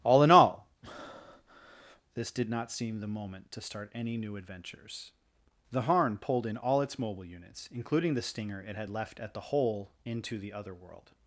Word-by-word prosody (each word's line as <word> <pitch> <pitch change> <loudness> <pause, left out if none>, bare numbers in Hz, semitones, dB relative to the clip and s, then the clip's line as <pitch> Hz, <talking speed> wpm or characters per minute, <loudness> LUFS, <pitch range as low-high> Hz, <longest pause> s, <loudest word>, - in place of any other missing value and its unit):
All 130 +4 +8
in 150 - +8
all, 180 - +9 1.5
this 115 -1 -5
did 125 -3 -3
not 115 0 -4
seem 115 -2 -5
the 105 - -8
moment 100 -3 -10
to 110 - -11
start 105 -1 -9
any 115 0 -5
new 105 -2 -7
adventures. 90 -3 -13 0.6
The 130 +1 -1
Harn 160 -11 +3
pulled 125 +1 -2
in 110 0 -5
all 130 +3 +2
its 140 0 -4
mobile 105 -7 -6
units, 85 +1 -15
including 150 +6 -1
the 120 - -2
stinger 100 -4 -7
it 105 -2 -10
had 110 -1 -8
left 110 +2 -8
at 110 -2 -11
the 105 - -9
hole 110 -7 -1
into 115 -1 -6
the 100 +1 -11
other 105 -2 -11
world. 90 0 -21
110 Hz, 185 wpm, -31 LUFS, 105-120 Hz, 1.5 s, all